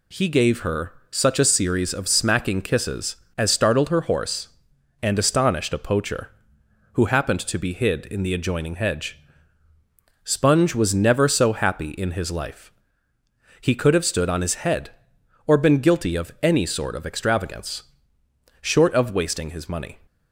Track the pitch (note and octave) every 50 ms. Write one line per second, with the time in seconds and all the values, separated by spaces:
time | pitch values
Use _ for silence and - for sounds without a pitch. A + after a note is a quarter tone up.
0 | _ _ - - F#3+ F3+ D3 C3+ A#2+ A#2+ A#2 - - E2+ D#2+ D2+ E2 - - -
1 | _ _ - - - C3+ - - C#3 - - - G2+ F2+ F2+ F#2 F#2 F2 - G2
2 | F#2+ - - - - A2 G#2+ A#2+ - - G2 F#2+ - - C3 B2 - - C2+ A1+
3 | - - - _ _ _ _ - A2+ G2+ - - - G#2+ A#2 C3 D3 - E3+ E3
4 | D#3 - F2+ C#2+ A1 - - - - _ _ _ _ _ _ _ _ _ _ _
5 | - G#2+ G2+ G#2 F#2+ - - C3 C3 C3 F#2 D2+ - - - D#2 - - G#2 G#2
6 | G2+ - - - - - _ _ _ _ _ _ _ _ _ _ _ _ _ -
7 | A#2 - B2+ C3+ C#3 - G#2 F2+ - - - F2 F#2 F2+ F2 - B2 G#2+ E2+ D2
8 | - - - G2 F#2+ F#2 F2+ F2 E2+ F#2 F2 E2+ D#2+ D#2+ E2+ F2 A2 G2+ D#2 D2+
9 | - - - - _ _ _ _ _ _ _ _ _ _ _ _ _ _ _ _
10 | _ _ _ _ _ - - - - C3+ D3+ E3 E3+ D#3+ - A2+ A2 F#2 G2 F#2+
11 | G2+ A2+ B2 C3 C#3 C#3+ - - B2+ A2+ G#2+ - A2 F#2+ F#2 - D#2+ D2+ - -
12 | F#2+ F#2 E2+ G2 F2 E2 F2 E2+ C#2+ - - - - - _ _ _ _ _ _
13 | _ _ _ _ _ _ _ _ _ _ - _ - C3+ B2 - - C#3+ D#3 F3
14 | E3+ - - F2+ F2+ F2 F2 F2+ F2+ F2 - - - E3+ D3 D2 C2+ - - _
15 | _ _ _ _ _ _ _ _ _ - D3+ C#3+ C#3 D#3+ D3 C#3 B2+ E3 F3 E3
16 | - F#2 E2+ E2+ E2+ - - - - E3 F3 C3+ E2+ - - - D2 B1+ A1+ D2+
17 | E2 E2+ - - - A2 A2+ G#2+ F#2 - - - - - - - - _ _ _
18 | _ _ _ _ _ _ _ _ _ _ _ _ - - - D3+ D#3+ F3 - B2+
19 | B2 A2+ F#2+ G2 E2+ D#2 - - D#2+ D#2 E2 E2+ D#2 - F2 E2 C#2+ - - _
20 | _ _ _ _ _ _